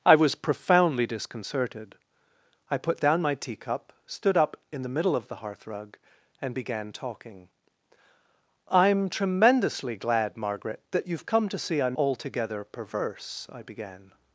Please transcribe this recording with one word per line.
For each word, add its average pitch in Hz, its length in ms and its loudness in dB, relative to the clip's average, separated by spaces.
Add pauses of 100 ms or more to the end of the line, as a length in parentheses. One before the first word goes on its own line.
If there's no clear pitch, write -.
I 165 120 10
was 160 180 4
profoundly 156 720 2
disconcerted. 110 880 -6 (760)
I 143 60 -2
put 160 220 -2
down 160 220 2
my 147 140 0
teacup, - 580 -8 (140)
stood - 280 0
up 156 220 2 (140)
in 135 100 -8
the 127 80 -6
middle 156 260 0
of 117 120 -4
the 104 100 -10
hearthrug, 104 580 -12 (460)
and 127 140 -6
began 110 360 -6
talking. 104 580 -12 (1160)
"I'm 196 420 4
tremendously 190 840 2
glad, 113 420 0
Margaret, 104 440 -4 (120)
that 175 140 -2
you've 175 200 -6
come 220 240 2
to 180 80 -6
see 151 240 -2
I'm 127 160 0
altogether 117 680 -2
perverse," - 880 -8
I 123 100 -14
began. 98 500 -14 (240)